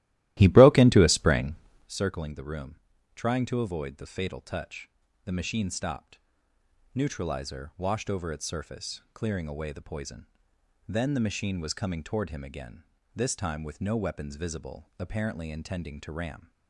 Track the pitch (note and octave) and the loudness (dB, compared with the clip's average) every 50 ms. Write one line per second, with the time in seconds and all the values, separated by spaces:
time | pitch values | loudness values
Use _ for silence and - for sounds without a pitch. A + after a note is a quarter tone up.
0 | _ _ _ _ _ _ _ - G#2 F2+ - A#2 B2+ D3 - - B2 B2+ - A2 | _ _ _ _ _ _ _ 6 6 10 12 12 12 12 12 10 8 10 10 10
1 | E2+ D#2 - - - F2+ C#2+ B1 B1+ D2 E2+ - - - - - - - - - | 8 8 6 4 4 2 2 2 0 -4 -8 -12 -16 -20 -20 -20 -20 -16 -8 -4
2 | G#2 F#2+ - F2 D#2 D2+ D2 C#2+ C2+ D2 D#2 D2+ C2+ C2+ D2+ - _ _ _ _ | -4 -4 -4 -6 -8 -8 -10 -10 -10 -10 -10 -10 -10 -12 -16 -20 _ _ _ _
3 | _ _ _ - - A#2 B2 B2+ B2 - B2+ A#2+ A#2+ G2 F2 D#2+ C#2+ C#2 C#2+ - | _ _ _ -6 -4 -2 -2 -2 -2 -2 -2 -4 -4 -4 -4 -6 -6 -8 -10 -14
4 | C#2 - - - F#2+ F2+ - C2+ _ - - E2+ - - - - - _ _ _ | -18 -12 -8 -6 -6 -6 -6 -10 _ -8 -8 -8 -8 -10 -16 -18 -18 _ _ _
5 | _ _ _ _ _ G2 F#2 F2+ F2 - - A2+ G2+ F2+ - - - F2 D2 - | _ _ _ _ _ -8 -6 -6 -6 -4 -4 -4 -4 -4 -6 -6 -6 -8 -8 -10
6 | _ _ - _ _ _ _ _ _ _ _ _ _ _ _ _ _ _ _ B2 | _ _ -20 _ _ _ _ _ _ _ _ _ _ _ _ _ _ _ _ -6
7 | C#3 - - - F#2 D#2+ C#2+ C2+ C#2 - - C2 C#2 D2 _ - F2+ F#2+ G#2+ G#2+ | -4 -4 -4 -6 -6 -6 -6 -6 -8 -10 -12 -12 -14 -16 _ -6 -4 -4 -4 -4
8 | - - G2+ F#2 E2+ E2 D2+ C#2+ - - - D#2+ C#2+ - B1+ - - - - - | -4 -6 -6 -4 -4 -8 -8 -8 -8 -8 -8 -8 -10 -12 -16 -14 -12 -14 -14 -14
9 | _ _ _ - A#2 A2 G#2 F#2 D#2+ D2+ C#2+ D2 D#2 D2+ C#2+ F2 - - E2+ D2+ | _ _ _ -8 -6 -4 -4 -4 -6 -6 -8 -8 -8 -8 -8 -12 -12 -10 -10 -10
10 | C#2 - A#1+ A1 - _ _ _ _ _ _ _ _ _ _ _ _ - F#2 A2 | -10 -10 -14 -18 -20 _ _ _ _ _ _ _ _ _ _ _ _ -6 -4 -2
11 | B2 C#3 D3 B2+ A2+ G#2 - - - G2+ F#2+ F2+ D#2 D#2 - - A2+ F#2 F2+ D#2+ | -2 0 0 0 -2 -2 -4 -4 -6 -4 -4 -4 -6 -6 -6 -6 -6 -6 -6 -6
12 | D2+ - - G#2+ G2+ E2+ D#2+ C#2+ C#2 C#2 C#2 C#2+ C2 A#1 - - - _ _ _ | -8 -6 -6 -6 -6 -6 -8 -12 -12 -12 -14 -14 -14 -14 -18 -20 -20 _ _ _
13 | _ _ _ G2 A#2+ C3 - - A2 E2+ D2+ D2+ D#2 D2+ D2 - F#2 G2 A2+ A2+ | _ _ _ -6 -4 -4 -4 -4 -4 -6 -4 -6 -8 -10 -8 -6 -4 -4 -2 -2
14 | G2 E2+ - - D2 C#2+ C#2+ D2 F2 E2+ D#2 D#2 C#2 C2 - - - _ _ - | -2 -4 -6 -6 -10 -10 -8 -8 -8 -8 -8 -8 -10 -12 -14 -14 -18 _ _ -14
15 | F#2+ - - G#2+ G#2+ A2 - - E2 D#2+ D2+ D#2+ D#2 - F#2+ F2+ E2 D#2 C#2+ D2 | -12 -8 -6 -4 -4 -4 -6 -8 -10 -8 -8 -10 -8 -8 -8 -8 -8 -10 -12 -12
16 | - - D2+ D#2+ F2 D#2 - - E2 - _ _ _ | -12 -10 -8 -8 -8 -8 -10 -14 -20 -20 _ _ _